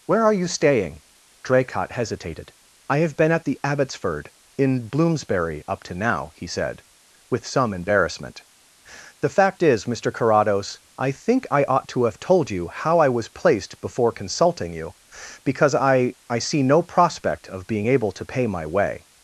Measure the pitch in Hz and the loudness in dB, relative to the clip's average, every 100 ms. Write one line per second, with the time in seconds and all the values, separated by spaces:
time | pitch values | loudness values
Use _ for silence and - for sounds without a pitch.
0 | - 202 220 208 180 - 151 127 85 78 | 2 4 4 2 -2 2 4 4 0 -8
1 | _ _ _ _ - 127 127 - 90 123 | _ _ _ _ 2 2 2 -4 -4 -4
2 | 107 101 87 78 - _ _ _ - 139 | -6 -6 -8 -12 -16 _ _ _ -4 0
3 | 165 139 160 165 151 - 143 143 135 - | 0 2 2 2 -2 -4 -2 -2 -2 -2
4 | 95 76 71 _ _ - 135 131 113 143 | -6 -6 -10 _ _ -2 0 0 -2 0
5 | 170 160 - 95 82 76 - 98 - 90 | 0 0 -2 -2 -2 -6 -8 -8 -8 -4
6 | 113 85 73 - 90 104 73 60 _ _ | -2 -2 -6 -12 -10 -6 -6 -8 _ _
7 | _ _ _ 117 - 143 120 95 87 101 | _ _ _ -6 -2 -2 -2 -4 0 2
8 | 82 - 64 - _ _ _ _ - - | 2 -4 -14 -18 _ _ _ _ -20 -20
9 | - _ 143 - 196 - 165 113 - 113 | -20 _ 0 2 2 4 2 2 0 -4
10 | 127 - 117 107 107 101 101 - _ - | -6 0 4 4 4 0 -4 -16 _ -6
11 | 131 135 - 254 - 139 135 131 - 127 | -6 -4 0 0 2 0 2 0 0 -2
12 | 117 - - 185 123 95 85 - 156 170 | -2 -2 2 2 2 -4 -6 -6 0 4
13 | 143 120 107 - 185 110 - - - - | 4 2 -6 0 2 2 -2 -12 -10 0
14 | 117 - 95 - 170 170 85 82 80 - | 0 0 -10 0 0 0 -8 -8 -10 -14
15 | _ - - - - 135 151 156 135 131 | _ -20 -20 -6 -6 2 2 4 4 4
16 | 127 - - 120 - 156 131 147 - - | 2 -4 -6 -4 -2 0 4 4 4 2
17 | 170 - 95 76 - 95 92 107 110 135 | 2 0 -4 -4 -8 -14 -4 -2 2 2
18 | 107 - - 135 120 90 78 92 87 - | 0 -6 -8 -4 -2 -4 -2 0 0 -4
19 | _ _ | _ _